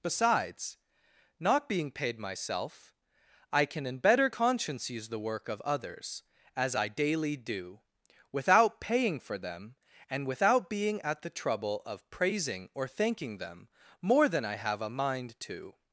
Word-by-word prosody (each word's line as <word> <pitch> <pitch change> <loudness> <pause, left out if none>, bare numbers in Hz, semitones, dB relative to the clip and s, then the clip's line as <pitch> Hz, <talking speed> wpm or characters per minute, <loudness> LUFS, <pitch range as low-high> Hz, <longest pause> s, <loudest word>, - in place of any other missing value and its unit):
Besides, 230 +7 +2 0.6
not 285 0 +3
being 170 -9 -1
paid 120 -2 -3
myself, 95 -3 -5 0.6
I 145 0 +5
can 145 0 -7
in 130 +1 -6
better 265 - +7
conscience 235 - 0
use 115 -2 -7
the 115 -1 -5
work 110 0 -5
of 105 - -5
others, 145 -3 -4 0.3
as 130 0 0
I 105 -4 +1
daily 150 +5 0
do, 95 -5 -8 0.5
without 185 +11 +6
paying 225 - +1
for - - -7
them 95 +8 -10 0.3
and 135 +1 -3
without 195 - +4
being 210 -1 -1
at 150 0 -3
the 170 - -7
trouble 105 -1 -2
of - - -10
praising 180 - -1
or 135 -1 -3
thanking 145 - -2
them - - -11 0.3
more 275 +10 +6
than - - -1
I 105 -1 -3
have 105 +1 -2
a 105 - -4
mind 130 -2 -3
to. - - -10
140 Hz, 155 wpm, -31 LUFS, -, 0.6 s, better